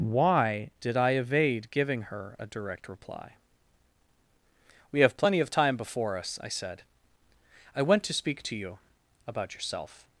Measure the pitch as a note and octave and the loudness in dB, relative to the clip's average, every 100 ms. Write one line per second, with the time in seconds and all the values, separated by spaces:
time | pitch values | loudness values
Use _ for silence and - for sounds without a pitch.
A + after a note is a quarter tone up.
0 | A2 A#2 F3 E3+ A2+ G#2+ G#2+ _ A#2+ A#2+ | 0 2 4 4 2 0 -6 _ -2 2
1 | B2+ C3 A#2+ D3 D3+ A#2 A2 C#3+ C#3+ B2+ | 2 2 2 2 2 0 -2 -2 0 -2
2 | G#2 G#2 G2 - A2 A2 G2+ F2+ - F#2+ | -6 -10 -12 -12 -10 -8 -8 -8 -10 -14
3 | - G1+ - - _ _ _ _ _ _ | -12 -12 -14 -20 _ _ _ _ _ _
4 | _ _ _ _ _ _ - - _ C#3+ | _ _ _ _ _ _ -20 -20 _ 6
5 | C3 - G3+ F#3 C#3 - C#3+ B2+ A2+ B2+ | 6 6 4 4 2 4 4 2 -4 -4
6 | A2 F#2 F2 - G#2+ - F#2 F#2 - _ | -2 -4 -6 -10 -8 -8 -8 -10 -16 _
7 | _ _ _ _ _ - - C#3 C#3 G#3 | _ _ _ _ _ -20 -10 -2 4 4
8 | - - - C#3+ - A2 F#2 F#2 _ _ | 2 -4 -4 -4 -6 -8 -8 -12 _ _
9 | _ _ - A2+ F#2+ - - F2+ D2+ - | _ _ -8 -6 -6 -8 -8 -6 -8 -16
10 | - _ | -20 _